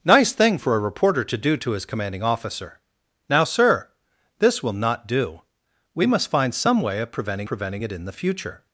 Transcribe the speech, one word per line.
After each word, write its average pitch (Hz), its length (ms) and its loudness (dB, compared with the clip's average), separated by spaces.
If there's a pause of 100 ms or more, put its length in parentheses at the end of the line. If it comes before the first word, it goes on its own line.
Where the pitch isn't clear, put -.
"Nice 226 280 6
thing 214 260 2
for 123 180 0
a 107 40 2
reporter 127 440 0
to 117 140 -4
do 143 200 0
to 127 140 -4
his 98 140 -4
commanding 101 380 -6
officer. 110 560 -4 (500)
Now, 147 140 4
sir! 190 460 2 (500)
this - 240 2
will 113 100 -2
not 113 340 -2
do. 101 340 -2 (520)
We 175 120 2
must 240 240 0
find 131 240 0
some 233 280 2
way 104 180 -2
of 113 120 -6
preventing 104 380 -6
preventing 101 380 -6
it 107 100 -6
in 87 120 -10
the 92 80 -8
future. 185 500 -6 (100)